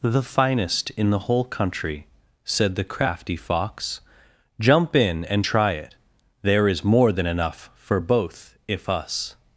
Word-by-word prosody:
"The 125 Hz, +3 st, +2 dB
finest 130 Hz, -7 st, +1 dB
in 105 Hz, -1 st, +2 dB
the 100 Hz, -1 st, -2 dB
whole 120 Hz, +1 st, +2 dB
country," 80 Hz, -10 st, -5 dB, 0.4 s
said 100 Hz, -4 st, +1 dB
the 100 Hz, -, -2 dB
crafty 95 Hz, -, -3 dB
Fox, -, -, -4 dB, 0.6 s
"jump 155 Hz, +8 st, +5 dB
in 90 Hz, -, +3 dB
and 100 Hz, 0 st, 0 dB
try 105 Hz, -1 st, +2 dB
it. 75 Hz, -2 st, -11 dB, 0.4 s
There 100 Hz, +1 st, +4 dB
is 90 Hz, -3 st, -2 dB
more 115 Hz, +2 st, +6 dB
than 95 Hz, -2 st, -2 dB
enough 85 Hz, -1 st, -3 dB
for 100 Hz, -, -1 dB
both 100 Hz, +2 st, -2 dB
if -, -, -5 dB
us." -, -, -3 dB
105 Hz, 150 wpm, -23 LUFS, 90-120 Hz, 0.6 s, more